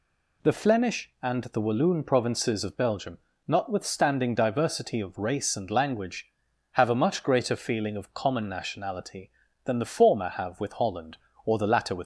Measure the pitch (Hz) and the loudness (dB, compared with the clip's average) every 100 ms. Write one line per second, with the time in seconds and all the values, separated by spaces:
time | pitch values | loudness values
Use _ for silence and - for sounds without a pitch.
0 | _ _ _ _ 156 - 208 226 240 - | _ _ _ _ 0 2 4 4 2 -4
1 | - _ 127 123 120 117 107 110 165 170 | -10 _ -4 -4 -2 -2 0 2 2 2
2 | 135 131 117 117 - 104 95 - 123 98 | 2 2 2 0 0 0 -4 -2 -2 -2
3 | - 87 _ _ - 160 - 208 - - | -8 -14 _ _ 0 0 0 -4 -4 2
4 | 156 139 123 113 110 104 160 - - 120 | 2 4 0 4 2 2 0 -2 -4 -4
5 | 95 95 107 139 - 107 95 110 143 117 | -4 -4 -2 -2 -2 -4 0 0 0 -2
6 | 92 - - _ _ _ _ - 120 120 | -8 -10 -16 _ _ _ _ 2 4 4
7 | 180 - - 127 - 123 - 113 107 104 | 2 0 2 2 2 -4 -2 -2 -2 -6
8 | - - 139 123 107 90 - - 98 92 | -10 -4 -2 -2 -4 -6 -8 -8 -8 -8
9 | - 95 92 _ _ _ - 123 113 - | -10 -16 -18 _ _ _ -4 -2 -4 6
10 | 226 127 90 - 92 87 101 - 117 87 | 6 6 -2 -4 -8 -6 -8 -2 -2 -2
11 | 80 - _ _ - 110 104 117 - 90 | -14 -20 _ _ -2 0 2 2 0 -6